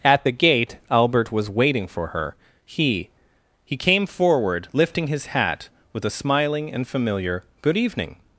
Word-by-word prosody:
At 140 Hz, 0 st, +6 dB
the 135 Hz, -, +2 dB
gate 125 Hz, -2 st, +4 dB
Albert 115 Hz, -1 st, +3 dB
was 105 Hz, -1 st, -2 dB
waiting 120 Hz, -1 st, +2 dB
for 85 Hz, -2 st, -7 dB
her. 80 Hz, -3 st, -6 dB, 0.3 s
He -, -, -1 dB, 0.5 s
He 140 Hz, -, -5 dB
came 190 Hz, +8 st, +4 dB
forward 105 Hz, -, +1 dB
lifting 165 Hz, +2 st, +1 dB
his 150 Hz, -2 st, -4 dB
hat -, -, -1 dB, 0.2 s
with -, -, -8 dB
a 105 Hz, -, -1 dB
smiling 150 Hz, +4 st, -1 dB
and 125 Hz, 0 st, -5 dB
familiar 95 Hz, -8 st, -3 dB, 0.2 s
"Good 155 Hz, +6 st, +1 dB
evening!" 235 Hz, 0 st, -2 dB
130 Hz, 155 wpm, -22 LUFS, 105-150 Hz, 0.5 s, At